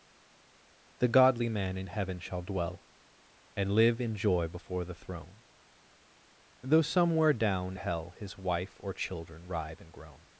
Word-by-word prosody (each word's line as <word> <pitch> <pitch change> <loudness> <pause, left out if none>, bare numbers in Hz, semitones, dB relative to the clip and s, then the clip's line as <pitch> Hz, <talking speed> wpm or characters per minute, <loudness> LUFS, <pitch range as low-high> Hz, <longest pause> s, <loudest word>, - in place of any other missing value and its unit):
The 125 - +4
godly 125 -1 +6
man 95 -4 -2
in 95 0 -6
heaven 95 -2 -4
shall 90 +1 -6
dwell, 90 0 -4 0.7
And 100 0 0
live 115 +2 +5
in 115 -3 -1
joy 95 -5 +2
before 90 +2 -5
the 90 0 -8
throne, 90 +2 -11 1.2
Though 155 +4 +5
somewhere 160 -3 +4
down 95 -4 -1
hell 85 -2 -4
His 100 +1 -10
wife 90 0 -3
or 95 -2 -5
children 85 -1 -7
writhe 80 -3 -5
and 80 - -18
groan. - - -17
95 Hz, 145 wpm, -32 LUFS, 90-115 Hz, 1.2 s, godly